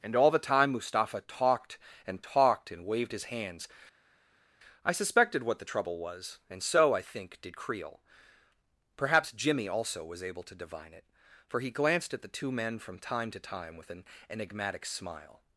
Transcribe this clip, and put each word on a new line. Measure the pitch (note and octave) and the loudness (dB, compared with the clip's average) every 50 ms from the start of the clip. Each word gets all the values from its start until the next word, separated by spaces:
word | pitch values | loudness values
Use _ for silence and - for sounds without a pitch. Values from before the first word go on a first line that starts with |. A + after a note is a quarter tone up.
| - | -6
And | G#2+ A2+ | 2 4
all | B2 C3+ D#3 | 6 6 8
the | D#3 D#3 | 6 4
time | - - C#3 C3+ C#3 C#3 | 2 4 4 6 6 4
Mustafa | C3 A2+ - - - G#2+ A2 - - G2+ | 2 -2 -4 0 2 2 2 2 -2 -10
talked | _ - - - B2+ B2+ B2+ A#2 - _ - - - - - - - | _ -10 -4 2 4 4 4 4 0 _ -18 -18 -18 -20 -20 -14 -10
and | - F#2+ F#2 | -10 -10 -10
talked | - - - C#3 C3+ B2+ G#2+ - _ - | -10 0 4 6 8 8 6 4 _ -14
and | F2+ E2+ F2 | -14 -10 -4
waved | G2 A2 A#2 A#2+ G#2+ | -2 -2 -2 -2 -2
his | A2+ G2 - | -4 -8 -8
hands... | - A#2+ A#2 G#2+ F#2 F2 E2+ - - - - - - _ _ _ _ _ _ _ _ _ _ _ _ _ _ - - - _ | -8 -8 -8 -8 -8 -10 -12 -14 -16 -16 -20 -20 -20 _ _ _ _ _ _ _ _ _ _ _ _ _ _ -20 -20 -20 _
I | _ - | _ -2
suspected | F3 - - - - A#3 A#3+ A3 - C#3+ | 0 0 -2 4 6 6 6 6 4 -2
what | A#2+ A#2 A2 - | 0 0 -2 -2
the | - | -4
trouble | - - A2+ G2 F2 F2 E2+ | -4 -2 -2 -2 -2 -4 -4
was, | E2+ E2+ F2 F#2 F#2 - - - _ _ | -6 -8 -8 -10 -12 -14 -16 -16 _ _
and | F#2 F#2+ | -12 -8
so, | - - - E3 D#3+ C#3+ A2+ | -6 2 6 6 6 6 4
I | F#2+ | 2
think, | - - - A2+ F#2+ F2+ - _ | -2 -6 -12 -12 -12 -12 -16 _
did | - F#2 E2+ | -14 -14 -12
Creel. | - - - A#2 G2 D#2 D2+ - - _ _ - - - - _ _ _ _ _ _ _ _ _ _ _ _ _ | -10 -6 -6 -6 -6 -6 -12 -14 -18 _ _ -20 -20 -20 -20 _ _ _ _ _ _ _ _ _ _ _ _ _
Perhaps | - C#3 C#3 D#3+ D#3+ D#3 - | -4 2 6 6 6 4 4
Jimmy | - G#2+ A#2 D3 D3+ C3+ G#2+ F#2+ | -10 0 2 2 2 2 0 -2
also | F2+ A2 A2+ - - - D#2+ | -2 -2 -4 -4 -6 -8 -8
was | D#2+ F2 F2+ | -10 -10 -8
able | F#2 F#2 F2 F2+ F2 | -8 -8 -8 -10 -12
to | - G2 | -14 -14
divine | F2 F2 D#2 E2 D#2 D#2+ D#2+ E2 | -14 -12 -12 -12 -14 -14 -16 -20
it, | F2+ _ _ _ _ _ _ - - _ _ | -20 _ _ _ _ _ _ -20 -20 _ _
for | - A#2+ | -4 -4
he | B2+ B2+ | -4 -4
glanced | A2+ - C#3+ D3+ E3+ F3 - - - | -2 2 2 4 4 2 0 -4 -8
at | A#2+ | -10
the | - G2+ | -10 -12
two | - - D3 C3+ | -10 -6 -4 -4
men | B2+ A#2+ A2+ A2+ A2+ A2 | -2 -2 -2 -2 -4 -6
from | - - F#2 F2 | -10 -12 -14 -12
time | - - B2+ A#2 A#2 A2+ | -8 -6 -4 -4 -4 -6
to | G#2 G2 | -8 -12
time | - - G2+ F#2 E2+ D#2+ D#2+ | -12 -10 -10 -10 -10 -10 -12
with | E2 D#2 - | -16 -14 -14
an | F2 F2 F2+ - - - - - | -14 -14 -14 -20 -20 -20 -16 -12
enigmatic | - A2 G#2+ F2+ G2+ G#2 G2+ G2+ F#2 - - | -8 -8 -8 -8 -6 -4 -4 -4 -4 -6 -10
smile. | - - - G2 F2 E2 D#2 D#2 - - _ _ _ _ | -10 -10 -8 -8 -10 -10 -10 -14 -20 -20 _ _ _ _